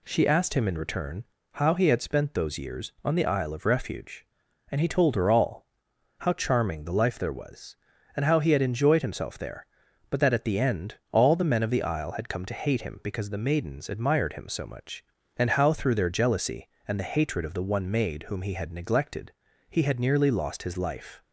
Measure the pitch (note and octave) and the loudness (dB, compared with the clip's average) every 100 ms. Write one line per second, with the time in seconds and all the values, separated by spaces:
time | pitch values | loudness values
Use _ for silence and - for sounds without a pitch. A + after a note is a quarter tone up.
0 | - - D3+ D#3 F3 C#3 G#2+ E2 D#2 F#2 | -2 2 4 4 2 0 0 -2 -4 -4
1 | D2 F2 - _ _ - D3 F3 F3+ A#2+ | -6 -8 -12 _ _ 0 2 4 4 4
2 | - D3 D3 - D#2 D2 C2+ B1+ - _ | 2 0 0 0 -2 -4 -8 -8 -10 _
3 | - E3 A#2 G2 D#2 D#2 A2 B2+ - A#1+ | -2 0 0 0 -2 -2 2 2 0 -10
4 | - - _ _ _ _ _ C#3+ D#3+ - | -10 -18 _ _ _ _ _ -2 0 4
5 | E3 G#2 F#2 A2+ F#2+ - _ _ _ _ | 4 4 4 4 2 -2 _ _ _ _
6 | _ _ - F3 - B2 A2 D#2+ D#2 F#2 | _ _ -4 -2 0 2 2 -2 -2 2
7 | A#2+ - E2 C2 G1+ - - - _ _ | 0 0 -4 -4 -10 -16 -20 -20 _ _
8 | _ - C#3+ E3 D#3 C#3+ C3 A#2+ C#3+ D#3+ | _ -2 2 4 4 4 2 4 4 4
9 | A2 - D2 - D2 - - _ _ _ | 2 -4 -6 -6 -10 -10 -16 _ _ _
10 | _ C#3+ C#3 A#2+ A#2 G2+ C3+ F#2 G2 - | _ 0 2 2 0 2 0 0 -6 -12
11 | _ G#2+ B2+ E3+ E3+ A#2 A2 A#2+ E2 D#2 | _ 4 6 4 2 2 2 0 0 -2
12 | D#2 - A2 - F#2 - D3 B2+ C#2+ G#1 | -4 -6 -6 -6 -6 -4 0 0 -2 -8
13 | G#2 - G2+ G#2 A#2+ D3+ E2 C#2 - G#2 | -6 -4 -4 -2 0 0 -2 -10 -8 -2
14 | B2 D3+ D#2+ - - - A#1+ A1+ - - | 0 2 0 -4 -8 -8 -8 -12 -14 -16
15 | _ _ _ - A#2+ - C#3+ D#3+ C3+ A2 | _ _ _ -2 0 4 4 4 2 2
16 | G2+ G2 B2 G2 - - - _ - G#2 | 2 2 2 2 -2 -8 -12 _ -6 -4
17 | F#2 - G#2 F2+ D#2+ F2+ F#2+ G2+ F#2 A2 | -2 0 0 -2 -4 -4 -2 -2 0 0
18 | G2+ D2+ - F#2+ F#2+ F2+ E2+ E2+ E2+ A#2 | 0 -4 -6 -6 -4 -4 -6 -8 0 0
19 | C#3+ - - _ _ _ _ E3+ C#3+ B2 | 0 -10 -12 _ _ _ _ -2 0 0
20 | B2+ C#3+ C#3+ G#2 D2 - F2+ F2+ F2 B1+ | 2 4 4 2 -2 -4 -6 -4 -4 -4
21 | - - _ | -12 -20 _